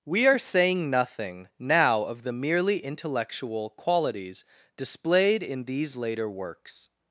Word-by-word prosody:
We 190 - +2
are 270 -1 +7
saying 180 -6 +3
nothing 110 -8 -3
now 135 -4 +4
of 120 +2 -7
the 125 -1 -5
merely 170 +10 0
intellectual 130 -6 -5
qualities 110 - -2 0.3
displayed 185 - +2
in 130 -2 -7
these 135 +2 -4
later 115 -2 -4
works. 95 -2 -11
135 Hz, 125 wpm, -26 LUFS, 115-170 Hz, 0.3 s, are